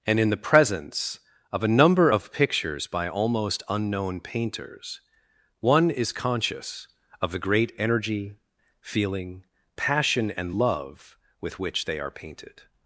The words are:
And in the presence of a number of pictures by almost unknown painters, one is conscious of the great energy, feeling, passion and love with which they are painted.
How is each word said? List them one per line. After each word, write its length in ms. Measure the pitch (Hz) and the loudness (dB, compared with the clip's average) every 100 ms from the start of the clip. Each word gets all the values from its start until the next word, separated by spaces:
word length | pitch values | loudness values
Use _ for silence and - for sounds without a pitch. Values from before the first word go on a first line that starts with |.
And 140 | - 110 | 2 2
in 100 | 110 | 4
the 80 | 104 | 0
presence 800 | - 151 135 90 73 - - - _ _ _ | 4 6 6 0 -6 -8 -8 -12 _ _ _
of 120 | 95 | -2
a 100 | 107 | 4
number 360 | 117 160 180 160 | 6 8 8 4
of 240 | 107 - | 4 -2
pictures 560 | - 143 - 82 71 - | 0 0 0 -4 -6 -6
by 200 | 87 87 | -4 -2
almost 560 | 90 110 117 104 - - | 0 0 0 -2 -4 -4
unknown 520 | 104 104 98 95 92 | -2 0 -2 -2 -4
painters, 800 | - 113 113 - 67 - - - _ _ _ _ _ _ | -6 -4 -4 -6 -14 -14 -16 -16 _ _ _ _ _ _
one 300 | 113 151 170 | 4 4 4
is 240 | 131 113 | 2 -4
conscious 760 | - 127 120 - - - - - _ _ - | -2 -2 -2 -2 -6 -12 -14 -18 _ _ -8
of 120 | 87 | -6
the 80 | 85 | -4
great 340 | 92 104 113 - | 2 2 2 -2
energy, 580 | 110 117 107 104 101 101 _ _ _ _ | 0 0 0 -6 -6 -14 _ _ _ _
feeling, 640 | - 110 101 95 92 92 _ _ _ - | -4 -2 0 -2 -8 -12 _ _ _ -8
passion 560 | - 147 143 131 107 | -2 0 0 0 -2
and 240 | 95 90 | -4 -4
love 640 | 95 120 82 69 76 - _ _ _ | 0 0 0 -6 -16 -20 _ _ _
with 180 | 85 - | -10 -6
which 260 | 92 - | -6 -6
they 140 | - 78 | -6 -6
are 120 | 71 | -6
painted. 520 | - 80 71 - - - _ | -10 -16 -16 -20 -20 -20 _